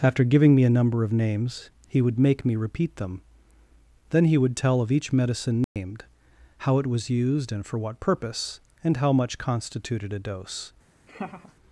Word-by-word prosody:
After 130 +1 +4
giving 145 +3 +7
me 130 - +6
a 125 - +5
number 120 -1 +3
of 110 0 -3
names 115 +2 -2 0.2
he 135 - +1
would 120 -2 0
make 135 +1 +3
me 125 -3 0
repeat 110 +10 -4
them. 95 -2 -9 0.9
Then 165 +1 +4
he 160 -1 +5
would 130 -2 +2
tell 130 0 +2
of 120 - -3
each 145 +1 0
medicine 125 -2 0
named, 105 -4 -7 0.5
how 135 0 +2
it 140 - -3
was 120 0 -3
used 125 +1 -1
and 105 -2 -6
for 115 - -7
what 110 +1 -7
purpose 115 - -3 0.2
and 165 -1 +1
how 140 +1 +2
much 125 -2 +1
constituted 115 -3 -5
a 105 - -6
dose. 95 -1 -10
120 Hz, 180 wpm, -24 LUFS, 110-135 Hz, 0.9 s, giving